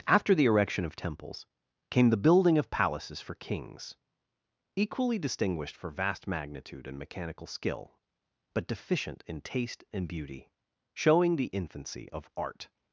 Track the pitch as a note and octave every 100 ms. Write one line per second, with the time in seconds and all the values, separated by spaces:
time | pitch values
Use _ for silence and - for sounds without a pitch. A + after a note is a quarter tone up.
0 | - F#3 - F3 C3 G#2+ G2+ - E2+ -
1 | F2 D2+ C#2+ - - _ _ _ _ B2+
2 | B2 G#2+ B2 F3+ F3+ D#3 C#3 - F#2 D2
3 | - D#2 - E2+ - F2+ A#1 A#1 - -
4 | _ _ _ _ _ _ _ - G#3 -
5 | B3+ A3+ D#3 - G2+ E2+ D2 - E2+ D2+
6 | G2 F#2+ - E2 D2 C#2+ - C#2 C2+ C2+
7 | C#2+ - E2+ E2 D#2+ - F2 A#1+ G1+ _
8 | _ _ _ _ _ A2 E2+ A2+ - F3+
9 | - C2+ - D#2 - B2+ A#2+ - - G2
10 | F2 E2 C#2+ C2+ _ _ _ _ _ -
11 | D3+ E3 F3 D#3+ B2+ G2+ F2+ C#2+ C2+ B1
12 | G1+ D#2 - - C#2+ - - _ _